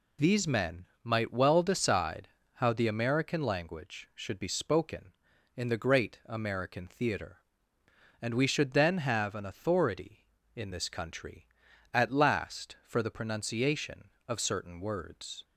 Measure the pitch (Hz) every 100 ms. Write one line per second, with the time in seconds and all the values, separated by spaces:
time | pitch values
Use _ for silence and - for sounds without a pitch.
0 | _ - 151 208 170 117 85 85 90 _
1 | 117 113 113 117 135 165 180 185 - 98
2 | 80 95 98 _ _ - 123 117 113 107
3 | 120 151 156 170 131 92 85 82 - -
4 | - - - 101 95 - - 151 156 -
5 | - _ _ _ _ - 120 113 123 135
6 | 101 - - 113 107 95 90 98 90 -
7 | 120 92 82 - _ _ _ _ _ _
8 | _ _ 120 117 135 - 139 139 156 185
9 | 135 113 104 107 98 - - 180 139 92
10 | - - _ _ _ - 104 87 - -
11 | 82 - - - _ _ _ - _ 120
12 | 113 139 143 95 80 - - - _ 120
13 | 107 - 110 107 - 113 135 151 - -
14 | - _ - 113 - 101 87 85 101 101
15 | 85 - - - -